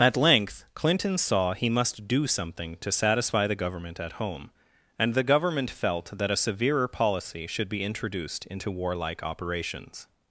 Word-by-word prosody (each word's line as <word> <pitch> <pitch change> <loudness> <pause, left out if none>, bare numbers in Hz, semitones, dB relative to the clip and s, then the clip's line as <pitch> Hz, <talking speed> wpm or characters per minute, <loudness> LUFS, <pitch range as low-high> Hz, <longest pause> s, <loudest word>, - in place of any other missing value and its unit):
At 125 -1 +7
length 125 -9 +5
Clinton 185 +4 +1
saw 95 - +2
he 120 +4 0
must 115 -3 0
do 130 +6 +2
something 85 -8 -2
to 100 - -6
satisfy 110 0 +3
the 105 -2 -2
government 90 -1 -6
at 85 -1 -6
home, - - -7 0.5
and 115 +1 +2
the 130 +2 +2
government 145 -4 +3
felt 85 +3 -3
that 100 0 0
a 100 - +3
severer 125 +5 +1
policy 95 -8 -2
should 105 +4 -3
be 100 -1 -3
introduced 100 - -5
into 95 +2 -6
warlike 90 -3 -4
operations. 85 +1 -6
105 Hz, 165 wpm, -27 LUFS, 90-125 Hz, 0.5 s, At